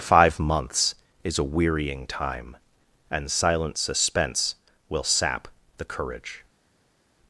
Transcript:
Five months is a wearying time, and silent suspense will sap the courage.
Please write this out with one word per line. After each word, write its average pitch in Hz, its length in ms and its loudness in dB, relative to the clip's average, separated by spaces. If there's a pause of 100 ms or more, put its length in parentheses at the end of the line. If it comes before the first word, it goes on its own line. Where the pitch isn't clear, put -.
Five 85 380 8
months 78 560 0 (280)
is 90 140 -4
a 76 60 0
wearying 73 640 0
time, 64 500 -8 (540)
and 73 180 -6
silent 82 480 0
suspense - 760 -2 (340)
will 73 140 -4
sap - 440 -2 (300)
the - 80 -10
courage. - 580 -10 (880)